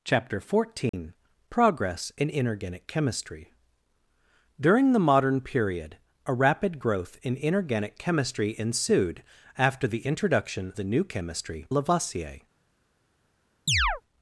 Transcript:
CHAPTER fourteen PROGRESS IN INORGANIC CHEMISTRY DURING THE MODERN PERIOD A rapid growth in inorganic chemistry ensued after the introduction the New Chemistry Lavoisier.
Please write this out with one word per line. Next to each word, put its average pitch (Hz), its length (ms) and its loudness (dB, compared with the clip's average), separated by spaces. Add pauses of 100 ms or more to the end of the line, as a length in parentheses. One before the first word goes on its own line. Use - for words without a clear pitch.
CHAPTER 113 360 0
fourteen 120 720 -4 (380)
PROGRESS 143 640 0
IN 147 140 0
INORGANIC 104 560 -4
CHEMISTRY 110 640 -4 (1040)
DURING 240 340 6
THE 233 60 6
MODERN 135 420 4
PERIOD 92 560 -2 (280)
A 139 80 -2
rapid 143 460 2
growth 104 440 -2
in 123 140 -2
inorganic 143 640 -2
chemistry 120 600 -2
ensued 113 640 0 (360)
after 131 300 0
the 110 180 -4
introduction 127 720 0
the 104 80 -4
New 113 180 0
Chemistry 82 640 -8
Lavoisier. 131 760 -2 (1800)